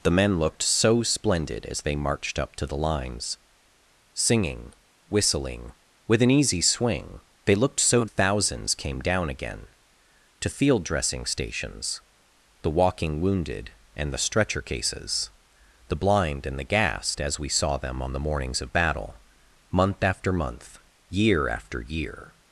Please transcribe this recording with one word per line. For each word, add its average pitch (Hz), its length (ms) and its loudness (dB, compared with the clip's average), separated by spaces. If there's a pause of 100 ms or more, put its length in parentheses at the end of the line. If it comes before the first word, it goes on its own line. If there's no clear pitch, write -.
The 85 80 2
men 95 280 4
looked 78 240 0
so 117 400 4
splendid 80 640 -2
as - 140 -6
they 73 140 -2
marched 71 440 -2
up - 160 -6
to - 100 -4
the 71 120 -6
lines, 69 600 -4 (800)
singing, 69 580 0 (360)
whistling, 65 640 -2 (340)
with 110 140 6
an 123 100 8
easy 131 300 4
swing. - 580 0 (260)
They 101 100 6
looked 120 260 2
so 120 240 4
thousands 98 680 0
came 65 280 -4
down 87 280 0
again, 55 380 -10 (720)
to - 100 -2
field 135 340 2
dressing 65 420 -2
stations - 760 -6 (640)
the 85 80 0
walking 80 500 0
wounded 78 500 0 (240)
and 73 160 -4
the 64 60 -6
stretcher - 460 0
cases, - 640 -6 (580)
the - 80 -2
blind 82 500 2
and 67 140 -4
the 65 40 -6
gassed 82 580 -2
as 71 180 -4
we 71 80 -6
saw 71 300 0
them 65 240 -6
on 65 100 -6
the 65 80 -4
mornings 71 420 -2
of - 120 -10
battle, 80 420 0 (560)
month 92 320 2
after 95 300 0
month, 69 460 -6 (300)
year 90 380 4
after 58 360 -6
year. 73 500 -6 (180)